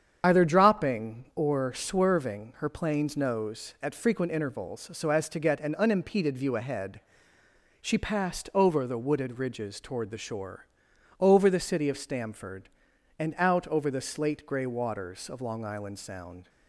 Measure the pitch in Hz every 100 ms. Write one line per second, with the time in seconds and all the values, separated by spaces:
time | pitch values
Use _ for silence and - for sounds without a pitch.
0 | _ _ 180 180 170 175 202 214 143 117
1 | 113 117 - - 147 139 131 120 - 190
2 | 185 180 127 104 110 - 151 - 165 147
3 | 147 143 135 113 107 113 - - 147 -
4 | 240 214 175 160 143 117 90 107 - 175
5 | 160 156 151 170 156 143 151 151 220 196
6 | 160 214 151 127 135 117 127 113 98 107
7 | _ _ _ _ _ _ _ _ - 214
8 | - 208 185 - - 196 190 156 123 120
9 | 127 147 131 120 131 117 101 - - 127
10 | 107 110 - 107 95 92 - _ _ _
11 | _ _ 190 196 196 180 - 175 143 131
12 | - 131 110 104 98 95 - _ _ _
13 | _ - 160 156 185 180 - 156 143 131
14 | - - 151 147 - 135 127 120 120 104
15 | 90 92 - 127 123 113 107 104 101 101
16 | - 95 87 90 90 _